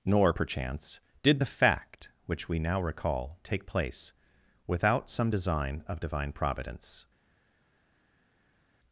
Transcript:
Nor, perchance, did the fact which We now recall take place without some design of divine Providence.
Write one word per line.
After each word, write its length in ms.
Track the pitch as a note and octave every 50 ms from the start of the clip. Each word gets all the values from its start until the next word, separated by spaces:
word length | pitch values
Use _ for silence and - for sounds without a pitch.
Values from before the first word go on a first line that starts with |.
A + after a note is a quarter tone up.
| _
Nor, 300 | F#2 G2+ G#2 G2 F2
perchance, 680 | E2 - E2 - - D#2 B1+ B1+ C#2 D2 - - - - _ _ _ - -
did 180 | C#3 D3+ C3+
the 60 | B2+
fact 640 | - - - C3+ A2+ E2 - - _ - _ - - _ _ _
which 240 | - E2+ - - -
We 100 | E2 E2
now 220 | D#2+ E2 F#2 G2
recall 580 | F2+ E2 D#2 - - E2+ C#2 B1+ B1 C#2 E2 - _
take 220 | - A2 F#2 -
place 480 | - - F#2+ D2+ B1 - - - - - _ _ _ _ _ _ _ _ _ _
without 420 | - F2+ E2+ - G#2+ A#2 C3+ - -
some 220 | - - A#2 A2+
design 540 | G#2+ G2 F2+ F#2 D#2+ D2+ C#2+ C2+ C#2+ D#2 -
of 140 | - F2 D#2
divine 320 | - D2+ D#2 D2 C#2+ C#2+
Providence. 720 | D2 - D#2 C#2+ C2 - B1+ A#1+ A#1+ - - - - - - _ _ _ _ _ _ _ _ _ _ _ _ _ _ _ _ _ _ _ _ _ _ _ _ _ _ _ _ _ _ _ _ _ _ _ _ _